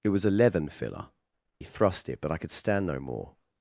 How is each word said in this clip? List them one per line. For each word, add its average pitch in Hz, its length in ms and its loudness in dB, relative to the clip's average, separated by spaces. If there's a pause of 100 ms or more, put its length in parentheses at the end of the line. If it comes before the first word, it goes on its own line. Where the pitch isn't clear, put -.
It 104 60 2
was 98 160 2
a 104 60 4
leathern 95 380 4
filler. 50 400 -10 (500)
He - 40 -16
thrust - 460 0
it - 120 -8
but 78 120 -2
I 82 60 -2
could - 120 -8
stand 101 360 0
no 71 120 -2
more. 62 380 -10 (240)